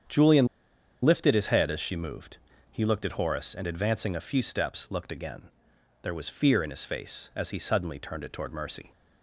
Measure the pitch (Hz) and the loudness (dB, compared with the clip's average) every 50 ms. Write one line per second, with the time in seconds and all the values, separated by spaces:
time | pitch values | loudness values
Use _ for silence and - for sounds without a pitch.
0 | _ - - 143 151 156 156 143 127 120 _ _ _ _ _ _ _ _ _ _ | _ 0 4 6 8 8 8 8 6 4 _ _ _ _ _ _ _ _ _ _
1 | 127 143 170 - - 156 117 107 98 - 120 98 82 73 78 78 - - 92 85 | 4 4 4 6 4 4 4 4 2 4 2 2 2 2 -2 -4 -4 -4 -4 -4
2 | 85 76 60 53 - - - - _ _ _ _ _ _ - - 110 107 110 98 | -4 -6 -6 -10 -14 -16 -20 -20 _ _ _ _ _ _ -4 -2 0 0 0 0
3 | - 90 - - 90 80 73 67 - - - - 95 87 82 85 101 110 113 - | -2 -6 -2 0 0 0 0 0 -2 -4 -4 -2 -4 -4 -2 0 0 0 0 0
4 | - 101 87 82 - - - 135 117 - - 101 82 69 - - - - 98 90 | 0 -2 -2 -4 -6 -2 -2 0 0 0 0 0 -2 -2 -2 -6 -6 -4 -6 -6
5 | - - 82 67 73 76 55 - - - _ _ _ _ _ _ _ _ _ _ | -6 -6 -10 -8 -8 -10 -10 -12 -16 -20 _ _ _ _ _ _ _ _ _ _
6 | - - 87 80 76 - - - 147 143 127 95 80 76 67 - - - 80 60 | -8 -6 -4 -4 -6 -6 -4 0 2 4 4 2 0 -2 -4 -4 -4 -4 -4 -6
7 | 50 - - - - - _ - 92 - - 90 - - 113 98 87 82 73 67 | -4 -4 -4 -4 -4 -6 _ -6 -4 -4 -4 -2 0 0 0 0 0 -2 -6 -8
8 | - - 80 78 73 - - - 76 73 78 76 76 69 - - - - _ _ | -10 -8 -8 -8 -8 -10 -8 -8 -8 -8 -6 -8 -8 -6 -8 -10 -10 -14 _ _
9 | _ _ _ _ | _ _ _ _